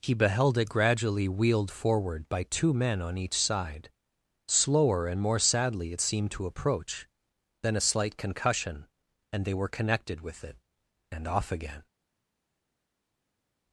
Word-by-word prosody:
He 130 - 0
beheld 115 +5 +3
it 115 -3 +1
gradually 110 -3 +2
wheeled 105 +1 +1
forward 95 -8 -2
by 90 +3 -3
two 165 - +1
men 120 -6 0
on 85 +2 -6
each 95 0 -3
side: 90 -8 -1 0.6
slower 135 - +4
and 90 +3 -3
more 110 +2 +1
sadly 110 -9 +2
it 85 - -2
seemed 105 -2 0
to 105 -4 -7
approach: 90 - -4 0.5
then 115 -1 0
a 100 - -1
slight 105 0 +2
concussion, 90 -6 -3 0.5
and 100 -2 -2
they 100 0 -3
were 95 +1 -2
connected 110 -7 -2
with - - -12
it, - - -14 0.5
and 80 0 -9
off 100 +4 -2
again. 75 -4 -8
100 Hz, 145 wpm, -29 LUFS, 90-115 Hz, 0.6 s, slower